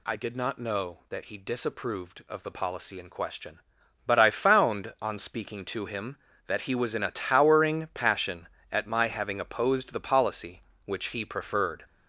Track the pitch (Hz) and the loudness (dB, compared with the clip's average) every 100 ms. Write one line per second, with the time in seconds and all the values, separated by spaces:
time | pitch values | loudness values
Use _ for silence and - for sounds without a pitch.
0 | - 110 120 123 127 135 117 101 92 85 | -6 -4 -6 -4 -4 -4 -2 -2 -2 -8
1 | _ 95 - 104 98 120 151 - 123 101 | _ -12 -10 -14 -6 -4 -4 -4 -6 -6
2 | 90 - - - 98 - 92 90 - 92 | -8 -16 -12 -10 -10 -6 -6 -4 -10 -12
3 | 87 - 90 - 85 80 _ _ _ _ | -12 -6 -6 -6 -14 -18 _ _ _ _
4 | - 117 110 - 196 214 143 104 98 - | 2 6 6 6 6 6 6 0 -6 -8
5 | 107 104 - 113 101 104 92 117 92 98 | -6 -4 -4 -6 -8 -8 -6 -6 -6 -6
6 | 113 143 _ _ - 98 - 127 120 107 | -8 -12 _ _ -4 -4 0 -2 0 -2
7 | 98 - - 131 151 156 156 160 156 - | -2 -4 2 6 8 6 4 0 -6 0
8 | 120 104 - 87 85 _ _ 104 104 113 | 2 2 -2 -6 -12 _ _ -4 -2 0
9 | 113 113 101 98 92 - 123 131 - - | 0 0 -4 -4 -6 -2 0 0 -4 -10
10 | - 135 113 - 85 95 _ _ - 98 | 2 2 2 -2 -12 -14 _ _ -8 -6
11 | - 120 107 98 - 104 92 76 - _ | -6 -6 -6 -8 -2 0 0 -4 -16 _